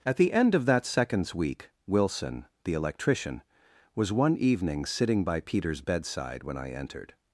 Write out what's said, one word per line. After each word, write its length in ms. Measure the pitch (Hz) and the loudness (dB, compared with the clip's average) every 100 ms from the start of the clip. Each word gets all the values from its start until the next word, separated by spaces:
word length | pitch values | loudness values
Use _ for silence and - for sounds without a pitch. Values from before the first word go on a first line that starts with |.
At 140 | 127 127 | -2 2
the 160 | 185 | 4
end 220 | 226 247 | 6 4
of 100 | 185 | 4
that 180 | 127 123 | 4 2
seconds 520 | - - 120 101 85 | 2 0 2 0 -2
week, 340 | 82 78 65 - _ | -2 -2 -4 -14 _
Wilson, 600 | - 101 98 - 65 62 - _ | 0 2 2 0 -8 -8 -12 _
the 100 | - | -4
electrician, 720 | 80 76 - - 131 - 64 _ _ _ _ _ | -2 -2 -2 0 0 -2 -10 _ _ _ _ _
was 160 | - 101 | -4 0
one 240 | 107 147 | 2 2
evening 480 | 160 127 113 90 73 | 2 2 2 0 -2
sitting 380 | 71 - 113 107 | -4 -2 0 2
by 180 | 90 82 | 0 -2
Peter's 400 | - 101 85 71 | -2 -2 -2 -4
bedside 640 | 69 87 80 - 65 64 | -4 -4 -4 -8 -8 -10
when 140 | 65 67 | -8 -8
I 160 | 65 | -8
entered. 420 | 64 69 67 50 _ _ | -8 -10 -12 -16 _ _